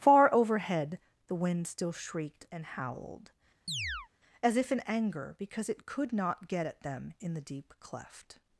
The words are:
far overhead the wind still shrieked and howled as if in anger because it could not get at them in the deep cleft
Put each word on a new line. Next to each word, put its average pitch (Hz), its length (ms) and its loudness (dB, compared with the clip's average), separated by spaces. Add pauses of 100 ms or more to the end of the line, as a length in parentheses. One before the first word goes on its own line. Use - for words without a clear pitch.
far 277 320 10
overhead 196 640 2 (300)
the 185 80 -2
wind 175 320 0
still - 240 -4
shrieked - 600 -8
and 165 120 -10
howled - 680 -10 (1120)
as 240 140 2
if 254 160 0
in 240 80 -2
anger 190 580 -4
because 202 300 -6
it - 160 -6
could 277 260 -4
not 185 380 -2
get 175 180 -2
at - 160 -8
them 139 380 -8
in 170 160 -6
the 151 60 -6
deep 139 380 -12
cleft - 600 -16 (200)